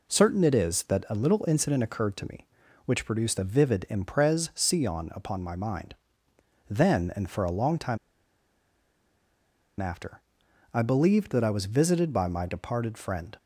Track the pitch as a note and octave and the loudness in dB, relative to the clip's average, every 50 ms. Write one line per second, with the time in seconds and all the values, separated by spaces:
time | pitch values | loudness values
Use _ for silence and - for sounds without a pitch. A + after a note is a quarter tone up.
0 | _ _ - - G3 A3 - G3+ F3 D3+ C3 A2+ F2 E2 F#2 - - - F#2+ G2 | _ _ 4 4 4 4 6 4 4 4 4 4 2 2 -2 -4 -2 0 -2 -2
1 | - - - G2+ A2+ D#3 G#3 G#3 - E3+ D#3 D3+ - D3 C#3+ C3 A2+ G#2+ - - | 0 -4 -4 -2 2 2 2 2 2 0 0 0 2 0 0 -2 -2 -4 -2 -2
2 | A2 G#2 G2 - - - - - _ _ _ _ _ _ _ _ _ - B2 - | -2 -2 -2 -6 -10 -12 -12 -14 _ _ _ _ _ _ _ _ _ -2 -2 -2
3 | - - A2+ A2 A2+ A2+ - - F#2+ F#2+ G#2+ C#3 D3+ C3 A2 F#2 - - A2+ G2+ | 0 -2 -2 0 0 0 -2 -2 -4 0 4 4 4 4 2 -2 0 -4 -4 -4
4 | F2 - - C#3+ D3 D3+ D#3+ E3 E3 - _ - - - - F3 C3+ G2+ E2 E2 | -4 -2 0 2 2 2 2 0 -2 -6 _ -4 -2 0 0 0 0 -2 -2 -4
5 | E2 E2 - - - - G#2 F#2+ F2+ F2 F2 F2 G2+ A2+ G2+ D#2+ - - - _ | -8 -8 -10 -12 -8 -6 -6 -6 -6 -6 -6 -6 -4 -4 -6 -6 -8 -12 -18 _
6 | _ _ _ _ _ _ _ _ _ _ _ _ _ _ G#2+ G#2+ D#3+ G3+ D#3+ F#2+ | _ _ _ _ _ _ _ _ _ _ _ _ _ _ 2 4 4 4 4 2
7 | F2 F2+ - G2+ G2 - - G#2+ F#2+ F2 F2+ F#2+ A#2+ D3 E3 D3+ - - A#2 A2 | 0 -2 -4 -4 -6 -4 -2 -2 -2 -2 0 0 0 0 0 -2 -2 -4 -6 -6
8 | _ _ _ _ _ _ _ _ _ _ _ _ _ _ _ _ _ _ _ _ | _ _ _ _ _ _ _ _ _ _ _ _ _ _ _ _ _ _ _ _
9 | _ _ _ _ _ _ _ _ _ _ _ _ _ _ _ - F#2+ F2+ F2+ - | _ _ _ _ _ _ _ _ _ _ _ _ _ _ _ -6 -4 -4 -6 -8
10 | - - - - _ _ _ _ _ _ _ _ _ _ - A#2+ A#2 A#2 C3 C3+ | -12 -14 -14 -16 _ _ _ _ _ _ _ _ _ _ -2 -2 2 2 2 4
11 | D#3 F#3 G#3 G#3+ F#3+ - - B2 A2+ A2 G2+ G#2+ G2 G2 A2 C#3 D#3+ E3+ F3+ E3+ | 4 4 4 2 2 2 0 2 2 2 0 0 -4 0 2 2 4 4 4 2
12 | F3 E3 B2 F#2+ F#2 F2+ F2 F2 F2+ F2 F2+ F2 - - A#2+ A#2+ A#2 A2+ A2 - | 2 0 0 0 0 0 -2 -4 -4 -4 -6 -8 -6 -4 -4 -4 -4 -4 -6 -8
13 | - - F#2+ E2+ E2+ G#2 - - _ | -6 -6 -6 -6 -6 -10 -18 -20 _